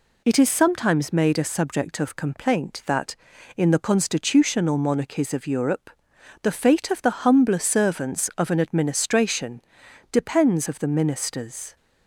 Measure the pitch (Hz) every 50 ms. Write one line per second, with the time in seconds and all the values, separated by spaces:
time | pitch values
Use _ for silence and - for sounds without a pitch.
0 | _ _ _ _ _ 240 226 - 269 - - - 320 339 349 - - 208 170 151
1 | 143 - - 165 156 156 156 160 147 - - - 165 139 - 147 - - - -
2 | 156 - - - 165 147 135 - - 262 254 175 131 - - - _ - 139 135
3 | - - - _ _ _ - - - - - - 185 170 165 160 - - 202 196
4 | - - - 160 - - - 285 294 - - 220 175 160 147 143 143 143 143 139
5 | 139 - - - 143 - - 131 - 143 135 127 123 135 180 - _ - _ _
6 | _ _ _ _ - - - _ - - - - - 247 302 330 - - 359 -
7 | - 247 - - - 254 254 277 262 226 196 175 - - - 220 208 196 180 -
8 | 139 131 139 - - - - - 175 - 180 160 165 _ - 165 151 147 143 -
9 | - - - 226 226 202 - - 139 117 120 120 _ _ _ _ - - - -
10 | _ _ - 240 - - - 330 311 262 185 156 - - 143 - - 147 147 156
11 | 160 151 139 - - - - 131 117 113 - - - - - _ _ _ _ _
12 | _